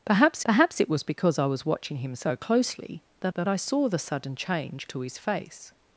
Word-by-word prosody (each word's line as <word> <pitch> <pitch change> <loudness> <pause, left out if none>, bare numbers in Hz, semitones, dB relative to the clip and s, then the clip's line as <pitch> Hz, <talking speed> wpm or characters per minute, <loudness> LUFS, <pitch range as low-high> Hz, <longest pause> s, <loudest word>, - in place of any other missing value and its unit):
Perhaps 235 +10 +5
perhaps 315 +10 +5
it - - +4
was 155 -2 0
because 160 0 0
I 140 - +3
was 135 -2 -2
watching 155 -2 -3
him 130 0 -7
so 125 0 -2
closely 230 - -1 0.2
that 185 -1 -2
that 175 +2 -2
I 195 - +2
saw 270 +8 +1
the 170 - -1
sudden 135 -2 -5
change 145 -3 -4
to 135 - -7
his 125 0 -8
face. - - -6
155 Hz, 210 wpm, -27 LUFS, 135-210 Hz, 0.2 s, Perhaps